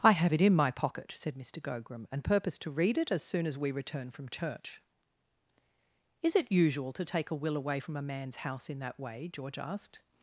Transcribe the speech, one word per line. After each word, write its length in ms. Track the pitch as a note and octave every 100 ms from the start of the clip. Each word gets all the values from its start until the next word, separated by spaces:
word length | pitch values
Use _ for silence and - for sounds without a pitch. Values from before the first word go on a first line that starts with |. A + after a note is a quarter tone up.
"I 100 | A3+
have 200 | F3 E3+
it 80 | D3+
in 140 | G3+
my 160 | E3+ C#3
pocket," 420 | - C#3 - B2+
said 220 | - D3+ C3
Mister 240 | B2+ -
Gogram, 460 | C#3+ B2 A#2 A#2+ G#2+
"and 120 | C#3
purpose 340 | - G3+ F3 -
to 140 | D#3+
read 260 | C#3+ F#3 A#3+
it 140 | D#4+
as 100 | E3
soon 240 | - F3
as 100 | E3
we 160 | C3+ C#3+
return 380 | C3+ C3+ C#3+ B2+
from 200 | - C3+
church." 520 | - D#3+ A#2 - - _ _ _ _ _ _ _ _ _ _ _ _ _ _
"Is 120 | E4
it 160 | E4+ B3
usual 400 | F3+ D#3+ C3+ C3
to 120 | C3
take 240 | F3 E3+ D3+
a 60 |
will 200 | D3+ D#3
away 240 | D3+ C#3 C#3+
from 200 | - D3
a 120 | C#3+
man's 280 | C3+ C3+ - C#3+
house 220 | C3 -
in 100 | C#3
that 180 | B2+ -
way?" 300 | C3 A2+ E3+
George 320 | D#3 C3+ C#3
asked. 400 | C3+ G3+ - - _ _